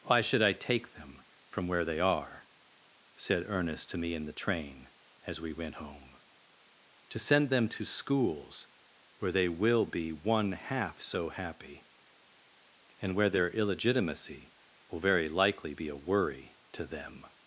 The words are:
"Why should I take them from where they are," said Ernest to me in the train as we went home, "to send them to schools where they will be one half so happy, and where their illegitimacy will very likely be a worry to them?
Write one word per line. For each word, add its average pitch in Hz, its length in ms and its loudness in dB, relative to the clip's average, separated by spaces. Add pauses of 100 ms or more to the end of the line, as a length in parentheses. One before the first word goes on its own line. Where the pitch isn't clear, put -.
"Why 120 180 4
should 110 200 2
I 104 120 6
take - 400 -2
them - 300 -16 (240)
from 90 200 -4
where 87 180 2
they 78 140 -2
are," 85 480 0 (680)
said 87 320 -2
Ernest 87 440 -2
to 92 60 -4
me 85 160 -2
in 78 120 -4
the 76 80 -10
train 69 560 -4 (360)
as 80 160 -6
we 80 120 -4
went 78 220 -6
home, 69 420 -14 (920)
"to 117 100 -6
send 147 300 4
them 120 200 4
to - 160 -6
schools 90 840 -2 (500)
where 95 140 0
they 92 160 4
will 104 380 4
be 82 260 -2
one 101 420 2
half 110 480 -4
so 85 280 -4
happy, 78 560 -10 (1120)
and 95 160 -2
where 104 140 4
their 90 200 2
illegitimacy 101 1000 -2 (380)
will 87 100 -6
very 87 300 4
likely 87 440 2
be 76 160 -6
a 71 80 -6
worry 73 600 0 (160)
to 82 140 -8
them? - 400 -12 (220)